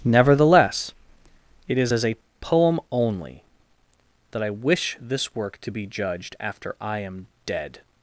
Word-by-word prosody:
Nevertheless 140 +8 +6 0.8
it - - -1
is 125 -2 +2
as 120 0 +1
a 110 0 0 0.3
Poem 165 0 +3
only 100 - -3 0.9
that 115 - -5
I 105 - -2
wish 130 - 0
this 130 +2 -4
work 105 -4 -7
to - - -9
be 110 -2 -7
judged 95 -4 -7
after - - -7
I 105 0 -5
am 95 -1 -12 0.2
dead. - - -7
115 Hz, 140 wpm, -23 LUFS, 105-135 Hz, 0.9 s, Nevertheless